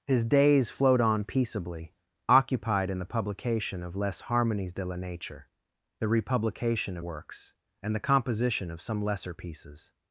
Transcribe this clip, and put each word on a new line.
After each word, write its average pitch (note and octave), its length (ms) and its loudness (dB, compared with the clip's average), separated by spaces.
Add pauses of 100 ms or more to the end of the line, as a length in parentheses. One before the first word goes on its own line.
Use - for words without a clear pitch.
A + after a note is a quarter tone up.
His B2 160 4
days C#3 460 6
flowed C3 300 4
on A2 240 4
peaceably, F2 680 -2 (340)
occupied A2+ 640 2
in F#2 100 -2
the F#2 60 -4
publication G#2 800 -2
of F2 120 -8
"Les G2 260 -2
Harmonies A2 520 0
de F#2+ 100 -4
la F2+ 120 -4
Nature," F2 520 -8 (520)
the A2 80 0
republication A2+ 880 0
of E2 80 -6
works, D#2+ 540 -10 (280)
and G#2+ 140 -2
the G#2 40 -2
composition A#2 680 0
of E2 100 -8
some G#2 240 -4
lesser G2 300 -4
pieces. D#2 580 -12 (180)